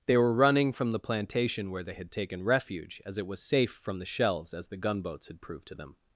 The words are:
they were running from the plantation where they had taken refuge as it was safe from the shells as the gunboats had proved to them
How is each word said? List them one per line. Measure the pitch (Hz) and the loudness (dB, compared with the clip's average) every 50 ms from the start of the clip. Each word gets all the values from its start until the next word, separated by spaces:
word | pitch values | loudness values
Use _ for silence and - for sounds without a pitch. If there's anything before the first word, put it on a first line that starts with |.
| _ | _
they | - 123 | 6 6
were | 120 120 120 117 | 6 6 6 6
running | 117 135 139 143 143 143 139 120 | 6 6 6 6 6 4 2 0
from | - 131 117 | 0 -2 0
the | 110 107 | 0 -2
plantation | - - 113 107 104 - - 120 120 120 - - 98 95 | -2 -2 -2 -2 -2 -2 0 0 0 0 -2 -4 -6 -6
where | 92 92 90 | -6 -6 -6
they | 90 85 | -8 -8
had | 90 90 85 | -10 -12 -8
taken | - 110 101 90 92 90 92 | -4 -6 -4 -4 -6 -2 2
refuge | 107 127 135 - - 101 82 - - - - - | 2 2 2 2 -4 -8 -8 -8 -10 -16 -14 -12
as | 101 98 | -6 -6
it | 104 95 | -6 -4
was | 92 98 - | -6 -8 -8
safe | - - - 135 123 107 | -2 2 4 4 4 2
from | - - _ - 98 92 | 0 -8 _ -6 -6 -6
the | 92 | -6
shells | - - - 120 104 92 80 82 - - | -8 0 2 2 2 2 0 -6 -8 -10
as | 82 90 | -10 -10
the | - 104 | -10 -10
gunboats | 95 92 107 104 101 87 90 78 71 - | -4 -2 -2 -2 0 -4 -6 -8 -8 -12
had | - 85 80 | -16 -16 -16
proved | - - 85 71 _ | -12 -12 -12 -12 _
to | - - | -14 -14
them | 71 73 71 71 _ _ _ _ | -14 -14 -16 -18 _ _ _ _